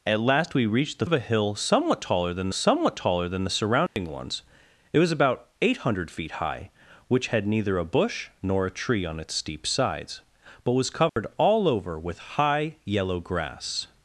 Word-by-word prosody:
At 105 +1 +2
last 140 +8 +3
we 130 -4 +4
reached 135 +7 +1
the - - 0
of 170 - -2
a 160 - +5
hill 110 -3 0
somewhat 105 - +2
taller 90 0 0
than 95 +1 -3
somewhat 95 - +3
taller 90 0 0
than 95 +1 -3
the 95 0 0
surrounding 115 - +1
ones 65 -5 -7 0.5
it - - +6
was 170 +1 +5
about 150 -4 +2
eight 255 - +4
hundred 90 - -2
feet 80 -1 -8
high - - -6 0.4
which 125 +1 +2
had 115 -4 0
neither 105 -2 0
a 85 -2 -3
bush - - +1
nor 95 0 0
a - - -9
tree 110 -8 0
on 80 -1 -6
its 80 - -8
steep 75 -1 -4
sides, - - -1 0.4
but 125 - +1
was 130 0 +2
covered 160 +4 +1
all 210 -3 +5
over 90 - 0
with 85 +1 -8 0.2
high, 150 +2 +2
yellow 95 -3 -1
grass. 85 -2 -4
105 Hz, 190 wpm, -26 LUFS, 90-135 Hz, 0.5 s, it